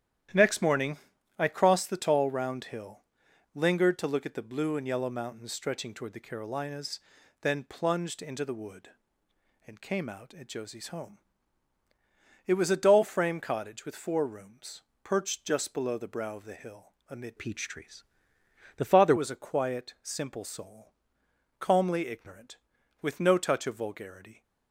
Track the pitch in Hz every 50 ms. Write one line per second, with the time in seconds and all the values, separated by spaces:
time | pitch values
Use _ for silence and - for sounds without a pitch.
0 | _ _ _ _ _ _ - 190 208 208 - - 185 156 143 135 135 143 151 -
1 | - _ _ _ _ _ _ - 165 151 - - 190 185 190 185 - - 196 180
2 | - 160 151 143 139 139 131 131 127 131 127 127 117 - - 113 104 98 98 -
3 | _ _ _ _ _ _ _ _ _ _ _ 147 156 175 180 175 180 180 180 -
4 | - 143 139 143 - 151 _ - 110 110 123 139 156 156 151 147 131 131 127 127
5 | 127 127 123 123 117 120 120 113 117 113 - - - 143 127 - - 120 107 -
6 | 127 110 - 113 - - 123 110 110 107 127 139 143 147 143 143 143 - - -
7 | _ _ - - _ _ _ _ - 143 143 143 131 _ - - 170 165 170 175
8 | 175 165 - - 170 156 135 135 147 135 123 110 107 101 92 95 - - _ _
9 | _ _ _ _ _ _ _ _ _ _ _ _ _ - 110 104 - - 190 196
10 | 160 113 98 98 117 - - 175 131 - - 117 110 104 - 113 - - - 170
11 | 135 104 104 _ _ _ _ _ _ _ _ _ _ _ _ _ _ _ _ _
12 | _ _ _ _ _ _ - _ _ - 185 190 180 156 190 170 - 196 202 208
13 | 214 - - 190 175 170 165 165 - - 123 110 104 104 110 - - 147 - -
14 | - 180 165 160 151 123 107 101 98 98 113 127 - - - - _ _ _ _
15 | _ - 196 196 190 - - - _ - 151 139 - - _ 143 131 123 120 113
16 | 117 107 - 113 110 107 107 104 98 107 95 - - 117 101 104 - - _ _
17 | _ _ 139 120 120 117 113 - - 117 104 - - - - 80 78 _ - -
18 | _ _ _ _ _ _ _ _ _ _ _ _ - - _ - 131 - - 185
19 | 196 160 139 165 143 123 123 _ - - - 143 131 127 127 123 - - - _
20 | _ - - - 147 131 - 117 101 - - - 98 98 104 110 - _ _ _
21 | _ _ _ _ _ _ _ _ _ _ _ _ - - 190 185 190 180 170 170
22 | 170 123 117 - _ 101 92 98 120 - - _ _ _ _ _ _ _ _ _
23 | - 151 - - 175 180 185 180 - - 139 127 - 135 113 107 113 104 101 -
24 | 107 95 92 92 95 110 113 _ _ _ _ _ _ _